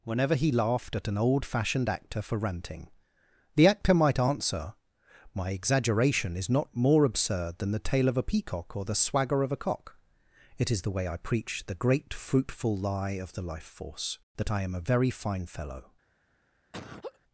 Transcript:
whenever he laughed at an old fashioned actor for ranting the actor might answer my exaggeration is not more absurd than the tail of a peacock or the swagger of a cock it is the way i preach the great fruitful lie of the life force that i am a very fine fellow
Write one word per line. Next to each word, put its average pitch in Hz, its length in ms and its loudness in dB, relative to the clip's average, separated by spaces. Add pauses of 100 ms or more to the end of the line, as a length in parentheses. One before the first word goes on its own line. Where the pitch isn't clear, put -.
whenever 127 300 2
he 147 180 2
laughed 117 460 0
at 104 120 -2
an 101 100 -2
old 127 260 2
fashioned 117 460 -2
actor 98 320 -6
for - 160 -4
ranting 87 520 -6 (640)
the 156 120 8
actor 196 260 4
might 156 240 4
answer 123 580 -2 (580)
my 92 160 -4
exaggeration 110 880 0
is 95 100 -4
not 131 260 0
more 143 300 6
absurd 90 540 0
than 101 140 -2
the 107 140 -4
tail 131 220 4
of 123 80 2
a 127 80 0
peacock - 540 -4
or 98 80 -4
the 104 100 -2
swagger 139 460 0
of 135 100 -2
a 139 60 -4
cock - 400 -6 (600)
it 123 140 0
is 98 120 0
the 95 120 -2
way 92 100 -2
i 85 120 -6
preach - 480 -4
the 92 160 -8
great 131 320 2
fruitful - 640 -2
lie 98 420 -4
of 92 140 -10
the 98 80 -6
life 82 260 -8
force - 520 -10 (180)
that - 120 -2
i 101 120 0
am 92 120 -4
a 90 140 -4
very 127 220 4
fine 98 360 -4
fellow 69 460 -12 (1400)